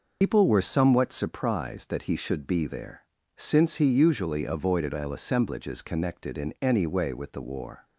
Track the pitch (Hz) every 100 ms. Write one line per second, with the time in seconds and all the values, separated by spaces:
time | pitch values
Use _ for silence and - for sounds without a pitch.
0 | _ _ 190 214 180 104 - 143 135 123
1 | 131 - 90 - 123 101 64 55 - 78
2 | - 80 - 85 69 87 73 62 52 -
3 | _ _ _ - - 147 165 - 143 127
4 | 165 127 82 76 67 80 92 90 76 73
5 | 73 69 - 123 107 62 73 64 - 82
6 | 85 - 71 71 73 - 131 117 82 92
7 | 76 62 69 71 62 67 58 55 _